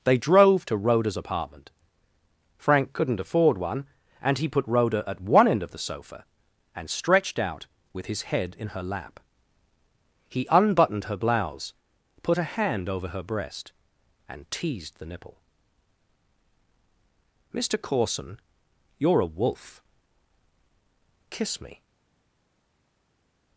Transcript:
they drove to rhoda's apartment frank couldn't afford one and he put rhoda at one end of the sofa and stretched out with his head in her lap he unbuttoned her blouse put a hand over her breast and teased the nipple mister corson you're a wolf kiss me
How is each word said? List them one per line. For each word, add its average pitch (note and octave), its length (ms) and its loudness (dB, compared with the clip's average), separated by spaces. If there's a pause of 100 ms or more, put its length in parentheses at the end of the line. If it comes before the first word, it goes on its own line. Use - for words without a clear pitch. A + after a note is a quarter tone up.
they C3 140 4
drove F#3+ 480 6
to A2 120 -2
rhoda's A2 400 2
apartment D2+ 540 -8 (840)
frank C#3 360 2
couldn't B2+ 260 -2
afford D#3 380 2
one F#2+ 280 -4 (360)
and C3+ 160 0
he D3+ 100 -2
put C#3 200 0
rhoda A2+ 400 2
at G2 140 -8
one D3 260 6
end A#2 160 0
of D#2+ 80 -10
the - 60 -16
sofa - 480 -12 (500)
and E2+ 140 -12
stretched - 480 2
out F2 280 -2 (280)
with F#2 120 -8
his G#2+ 180 -6
head F#2 340 -4
in G#2+ 120 -8
her F#2+ 140 -8
lap F#2 360 -10 (1080)
he B2+ 200 -4
unbuttoned E3+ 560 4
her G#2 120 -4
blouse F#2 560 -2 (500)
put E3+ 140 0
a F3 60 -2
hand D3 440 -4
over F#2 220 -6
her F#2 140 -6
breast G2+ 480 -8 (580)
and C#2 200 -16
teased A2+ 500 -8
the D#2+ 80 -12
nipple - 300 -14 (2250)
mister A#3+ 260 -4
corson A2 640 -2 (580)
you're D#3+ 220 2
a G2 60 2
wolf F2 580 -6 (1500)
kiss - 300 -6
me - 220 -18 (1800)